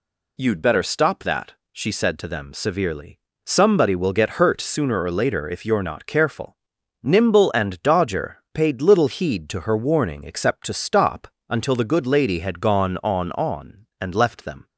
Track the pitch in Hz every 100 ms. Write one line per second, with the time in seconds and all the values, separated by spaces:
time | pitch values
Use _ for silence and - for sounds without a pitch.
0 | _ _ _ - 131 90 120 104 - -
1 | 156 190 92 73 - _ _ - 110 -
2 | 95 80 85 78 71 - 110 92 92 73
3 | 78 - _ _ - - 214 196 107 90
4 | 92 95 110 - 175 - - - 143 104
5 | 87 87 131 92 76 90 107 107 90 78
6 | - 151 156 - - _ _ _ _ _
7 | 131 190 233 208 190 117 101 92 139 170
8 | 151 90 - - _ - 156 120 160 196
9 | 143 - 175 98 76 95 113 110 123 160
10 | 101 71 71 - 127 - - 98 - 208
11 | 139 - - _ _ 117 139 123 110 165
12 | 127 143 123 87 95 87 110 101 95 92
13 | 107 95 87 - 156 78 67 - _ _
14 | 95 95 117 - - 69 -